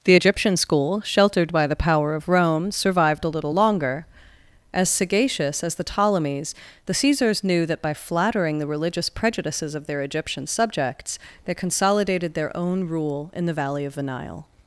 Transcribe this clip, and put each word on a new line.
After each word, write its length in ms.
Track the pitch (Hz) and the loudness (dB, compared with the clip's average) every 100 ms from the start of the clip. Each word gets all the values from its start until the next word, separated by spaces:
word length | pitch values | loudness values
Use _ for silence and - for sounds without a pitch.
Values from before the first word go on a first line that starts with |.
The 120 | - | 8
Egyptian 420 | 180 190 - 220 | 6 6 4 0
school, 460 | 180 - 151 143 208 | 2 2 2 2 -2
sheltered 480 | - - 202 196 165 | 0 4 4 4 2
by 160 | 170 147 | 2 0
the 80 | |
power 400 | 151 151 156 147 | 0 2 2 2
of 140 | 156 160 | -2 2
Rome, 420 | 180 170 156 190 | 4 4 2 -2
survived 540 | - 196 180 156 151 | -2 0 4 2 2
a 40 | 165 | -2
little 240 | 156 151 | -2 -2
longer. 540 | 175 220 202 135 139 - - - - - - _ | 2 4 2 -2 -4 -8 -20 -20 -20 -20 -20 _
As 180 | 180 185 | -2 0
sagacious 760 | - 185 196 180 - 143 147 | 0 0 2 2 0 -2 -2
as 100 | 170 | -6
the 100 | - | -4
Ptolemies, 720 | 170 - 208 190 147 139 151 - - - - | -4 0 2 2 0 -4 -8 -12 -20 -14 -4
the 80 | |
Caesars 500 | 180 277 285 233 202 | 2 2 4 2 2
knew 220 | 196 175 165 | 0 0 0
that 160 | 160 | -2
by 120 | 156 | -4
flattering 640 | 151 - 170 202 220 165 151 | -6 -4 0 0 0 0 -2
the 80 | 147 | -4
religious 420 | 151 165 170 - | -2 -2 -2 -6
prejudices 640 | - 226 - 156 - 156 | -2 -2 -2 -6 -6 -6
of 140 | 151 151 | -8 -6
their 140 | 143 | -6
Egyptian 440 | 135 151 - - 151 | -4 -4 -6 -8 -6
subjects 720 | - 226 170 131 127 - - - - - | -2 -2 0 -2 -4 -12 -12 -14 -12 -8
they 100 | 180 | -4
consolidated 800 | 185 - 196 208 196 185 170 156 | -4 0 2 2 2 0 -2 -4
their 200 | 151 - | -4 -4
own 320 | 175 185 175 | -2 -2 -2
rule 440 | 160 151 143 156 | -2 -2 -4 -8
in 120 | - 170 | -4 -2
the 120 | 156 | -2
valley 280 | 139 143 143 | -4 -4 -4
of 100 | 139 | -6
the 80 | |
Nile. 440 | 139 127 - 87 - _ | -6 -6 -10 -14 -16 _